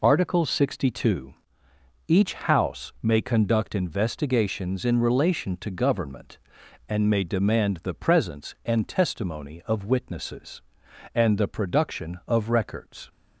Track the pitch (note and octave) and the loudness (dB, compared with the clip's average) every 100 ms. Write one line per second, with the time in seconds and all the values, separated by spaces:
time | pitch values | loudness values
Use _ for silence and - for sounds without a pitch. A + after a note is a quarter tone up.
0 | A#2 D#3 F3 F3 D#3+ - C#3+ - C3+ - | 4 4 2 0 0 0 0 2 -2 2
1 | A#2+ F2+ - - _ _ _ _ _ _ | 0 0 -4 -20 _ _ _ _ _ _
2 | - F3 G#3 - - C#3 D#2+ - - - | 2 2 2 -2 0 2 2 -4 -16 -4
3 | A2 A2+ - A#2 G2+ A2 - G2+ F2+ E2+ | 2 2 2 0 2 0 0 -4 -2 0
4 | A2+ - C#3 B2 G#2 - F#2 F#2 B2 A#2+ | -2 -2 0 2 0 -2 -4 -2 0 2
5 | A#2 B2 E3+ E3+ G2 F2 G#2+ F2+ B2+ G#2 | 2 2 2 0 -4 -4 -6 -2 0 0
6 | D2 C2 - - _ - - - - G#2+ | -4 -8 -16 -20 _ -20 -20 -20 -4 0
7 | G#2 G2+ F2+ F#2+ G2+ A2+ G#2 F#2 F#2+ E2+ | 2 2 0 0 2 2 0 -2 -6 -4
8 | - E3+ G2 D2 - - - A#2 - - | 2 2 0 -8 -14 -10 -2 -2 0 -2
9 | F3 - F#2+ D#2 C#2+ D#2+ - A2 G2 B2+ | -2 -2 -6 -4 -10 -12 -4 -4 0 -2
10 | - D#2+ - C#3+ - - - _ _ - | -2 -10 -8 -12 -14 -20 -20 _ _ -20
11 | - A#2 A2+ G#2 G#2 - F#2+ A2 D#3+ - | -6 2 2 2 0 -2 0 0 -2 -6
12 | E2 F2+ - A#2 A2 A#2 G#2+ C2 - - | -8 -10 -2 0 2 0 0 -8 -12 -20
13 | - _ _ _ | -20 _ _ _